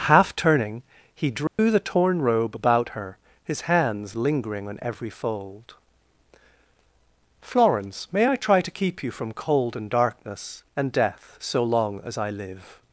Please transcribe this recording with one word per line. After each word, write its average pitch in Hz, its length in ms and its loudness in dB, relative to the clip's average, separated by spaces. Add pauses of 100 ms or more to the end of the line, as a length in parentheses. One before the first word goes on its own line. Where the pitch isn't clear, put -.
Half 170 300 6
turning, 123 460 2 (320)
he 151 160 -4
drew 151 400 0
the 214 100 2
torn 180 440 0
robe 113 320 2
about 120 340 2
her, 98 280 -8 (260)
his - 180 -6
hands 110 540 0
lingering 113 520 -2
on 101 140 -10
every 113 300 -8
fold. 104 640 -8 (1600)
"Florence, 120 720 0
may 214 160 2
I 269 120 2
try 190 240 4
to - 100 -8
keep 185 320 -4
you 123 80 -4
from 110 220 -8
cold 131 420 0
and 107 140 -8
darkness 113 760 -2 (140)
and 139 160 -2
death 110 460 0
so 123 260 -2
long 110 400 0
as 113 120 -8
I 104 140 -4
live?" 95 480 -12 (140)